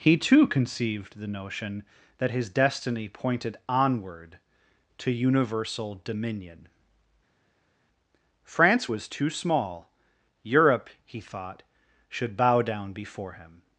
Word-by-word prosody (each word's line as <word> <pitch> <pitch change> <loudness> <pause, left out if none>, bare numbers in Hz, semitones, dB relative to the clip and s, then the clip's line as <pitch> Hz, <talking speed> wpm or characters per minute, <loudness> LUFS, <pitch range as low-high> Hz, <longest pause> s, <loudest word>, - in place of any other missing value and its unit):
He, 160 +2 +7
too, 265 - +7
conceived 115 -6 -3
the 105 - -9
notion 100 +1 -8 0.3
that 130 -1 -1
his 120 -3 -3
destiny 125 -1 0
pointed 120 -1 -5
onward 95 -11 -1 0.6
to 130 - -2
universal 115 -5 -1
dominion. 105 -6 -8 1.7
France 175 - +4
was 110 -4 -5
too 145 +1 -2
small, 140 - -3 0.5
Europe, - - +4 0.2
he - - -12
thought, 95 0 -12 0.5
should 120 -4 -5
bow 120 +1 +5
down 105 -4 -6
before 105 -2 -11
him. 85 -1 -22
115 Hz, 110 wpm, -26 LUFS, 100-130 Hz, 1.7 s, He